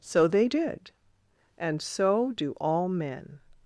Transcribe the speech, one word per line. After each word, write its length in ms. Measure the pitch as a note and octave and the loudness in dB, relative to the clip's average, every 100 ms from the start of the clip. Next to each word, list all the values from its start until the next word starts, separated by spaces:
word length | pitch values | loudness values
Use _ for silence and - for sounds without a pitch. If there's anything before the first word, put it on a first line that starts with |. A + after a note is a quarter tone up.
So 240 | - F3+ E3 | 0 4 4
they 200 | G3 | 4
did, 480 | A#3+ D4 D#4+ - - _ _ _ _ _ _ _ | 2 0 -2 -6 -14 _ _ _ _ _ _ _
and 240 | E3+ D3+ | -4 -2
so 500 | - - F#3+ G#3 B3+ | -4 0 2 2 0
do 220 | A#3 C#3+ - | -2 -6 -2
all 260 | D3+ D#3+ F#3 | -2 0 0
men. 520 | F3+ D3 C3 - C#3+ - - | -2 -4 -8 -14 -20 -20 -20